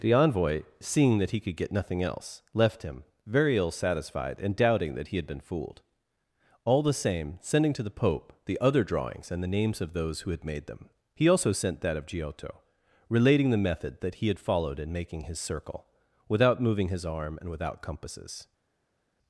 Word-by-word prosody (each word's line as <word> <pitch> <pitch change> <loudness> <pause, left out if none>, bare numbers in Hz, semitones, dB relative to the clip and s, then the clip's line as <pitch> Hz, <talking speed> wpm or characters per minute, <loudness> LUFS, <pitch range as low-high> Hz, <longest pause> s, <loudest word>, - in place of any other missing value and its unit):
The 115 +1 +4
envoy, 90 - +4 0.2
seeing 130 -8 +4
that 95 -1 +1
he 110 - -2
could 95 -4 -6
get - - -4
nothing 95 -2 -2
else, 90 - -5
left 115 0 +3
him, 65 - -11 0.2
very 140 +5 +4
ill 85 - +2
satisfied 90 -2 -3
and 100 +1 -2
doubting 105 -9 +3
that - - -7
he - - -5
had - - -3
been - - -8
fooled. - - -9 0.8
All 130 +5 +5
the 150 -1 +3
same, 90 - -2
sending 150 +6 +3
to 130 -1 -5
the 105 - -7
Pope - - -1
the - - -3
other - - +5
drawings - - -5
and 85 +1 -4
the 90 +2 -2
names 110 +1 0
of 85 -5 -6
those 80 -3 -3
who 95 - -5
had 85 - -6
made 75 -2 -7
them, - - -15 0.2
he 160 +2 +5
also 180 - +5
sent 95 - -2
that - - -1
of - - -9
Giotto, 75 -5 -9 0.5
relating 135 +4 +6
the 115 - +4
method 95 -4 -2
that 90 -1 -4
he 110 - -2
had 100 -5 0
followed 80 -4 -1
in 75 +1 -7
making 85 -1 -7
his 80 0 -8
circle - - -7 0.4
without 125 +3 +5
moving 105 -5 +2
his 90 -1 -5
arm 80 -1 -6
and 90 - -10
without 80 - -7
compasses. - - -11
95 Hz, 200 wpm, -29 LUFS, 85-115 Hz, 0.8 s, relating